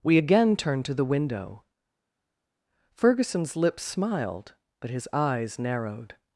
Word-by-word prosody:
We 165 +1 +6
again 205 +8 +6
turned 140 -9 -2
to 140 - -4
the 140 -2 0
window. 115 -9 -3 1.3
Ferguson's 230 - +2
lips 170 +1 +1
smiled, 185 - -4 0.3
but 120 - -9
his 125 -1 -7
eyes 130 -6 -1
narrowed. 115 -3 -6
140 Hz, 125 wpm, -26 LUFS, 120-170 Hz, 1.3 s, We